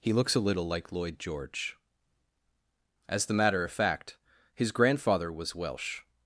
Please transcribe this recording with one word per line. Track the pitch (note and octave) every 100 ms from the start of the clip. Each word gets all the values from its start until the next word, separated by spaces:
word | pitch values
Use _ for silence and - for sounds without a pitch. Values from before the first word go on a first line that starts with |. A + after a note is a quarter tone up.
He | A2+
looks | A2 B2+
a | B2+
little | G2+ F#2 E2+
like | E2+ -
Lloyd | F2+ E2+ D#2
George. | F2+ D2+ C2 - - - _ _ _ _ _ _ _ _ _ _ _ _ -
As | G2+ -
the |
matter | G#2 G#2+ G2
of | E2+
fact, | - G2+ D2 - - _ _ _
his | - A#2
grandfather | A2+ B2 C#3+ - F#2+ E2+
was | D#2+ E2
Welsh. | E2+ E2 B1+ - - _ _